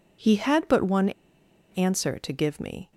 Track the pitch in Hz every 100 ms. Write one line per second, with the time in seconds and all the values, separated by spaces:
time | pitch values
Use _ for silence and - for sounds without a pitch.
0 | _ _ 220 208 262 302 320 247 185 190
1 | 196 - _ _ _ _ _ - 185 190
2 | 151 - - 139 151 - - - 185